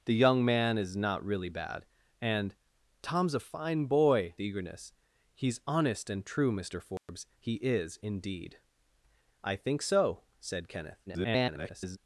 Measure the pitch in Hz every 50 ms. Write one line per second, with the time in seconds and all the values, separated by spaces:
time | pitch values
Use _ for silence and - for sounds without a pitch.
0 | _ - 117 113 127 131 131 127 123 120 120 120 117 117 113 110 101 90 92 101
1 | 104 101 98 - - 98 104 95 92 90 85 85 80 85 - - - _ _ _
2 | _ _ _ _ 120 113 110 104 101 98 - _ _ _ _ _ _ _ _ _
3 | - - 165 175 180 175 143 120 - - - 160 156 160 165 156 147 127 135 147
4 | 156 147 131 110 90 85 - - 98 104 98 101 92 82 82 - - - _ _
5 | _ _ _ _ _ _ _ - 131 127 113 - _ - 147 165 156 131 107 -
6 | - - 104 98 95 - - - 143 131 107 98 90 - - 87 - - 98 92
7 | _ - 87 - - _ _ _ - 113 113 - - 131 123 101 85 78 - -
8 | - 107 104 95 - 98 95 87 - - - - _ _ _ _ _ _ _ _
9 | _ _ _ _ _ _ _ _ - 98 98 - _ 127 143 139 - - 196 196
10 | 180 110 - - _ _ _ _ - - 98 90 85 - - 92 78 80 - _
11 | _ 98 87 87 92 117 113 127 123 123 - - 82 - - - - 90 95 -
12 | _